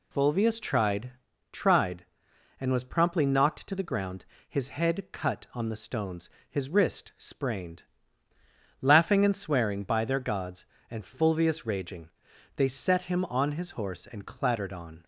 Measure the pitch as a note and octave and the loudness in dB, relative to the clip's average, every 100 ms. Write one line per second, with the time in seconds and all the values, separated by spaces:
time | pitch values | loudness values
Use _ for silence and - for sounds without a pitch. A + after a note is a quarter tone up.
0 | _ C#3+ C#3 D#3+ A3+ - - B2+ G#2+ G2+ | _ 2 2 4 2 0 0 2 2 0
1 | B2 - _ _ _ - G3 E3+ F#2+ F2 | -6 -16 _ _ _ -2 4 4 2 -4
2 | - _ _ _ _ _ C3 B2+ B2+ - | -14 _ _ _ _ _ 0 0 0 0
3 | E3+ E3+ C#3 C3+ C#3+ - - F#3 F3+ A#2 | 2 2 2 4 2 0 -8 -6 -2 -2
4 | F#2+ F#2+ - - _ C#3+ B2+ - E3 E3+ | -2 -6 -12 -20 _ -4 -4 -2 0 0
5 | - - C#3+ G#2 - A#2+ A2+ A2 - A#2 | -6 -4 -4 -4 -8 -6 -4 -4 -4 -4
6 | G2 F2 - - _ D3 C3+ F#3 D#3 - | -4 -6 -12 -20 _ -4 0 2 2 -2
7 | - _ - - C3 G#2 F2 E2 _ _ | -8 _ -12 -4 -2 -2 -6 -12 _ _
8 | _ _ _ _ _ _ _ _ C3 D#3 | _ _ _ _ _ _ _ _ 6 6
9 | E3+ G3 G3+ F#3+ - C#3 A2 G2+ G2+ A2+ | 6 4 4 2 0 2 2 0 0 0
10 | A2+ C3+ B2+ G2+ F2+ F2+ - _ _ A#2 | 0 -2 0 -2 -4 -10 -18 _ _ -10
11 | - - D#3+ D#3+ E3 D3+ A2+ G2 F2+ F2 | -10 0 2 4 0 0 -2 -4 -4 -10
12 | D#2+ _ _ - _ - C3+ - - F3+ | -14 _ _ -20 _ 0 0 0 0 0
13 | - F3+ F#3 B2 C#3+ D3 F3+ - G2+ F2+ | 0 -4 -2 0 0 -2 -6 -6 -6 -6
14 | - G#2+ - - B2+ A#2 F#2+ F#2 E2 E2 | -10 -12 -12 -4 -2 0 -4 -8 -12 -14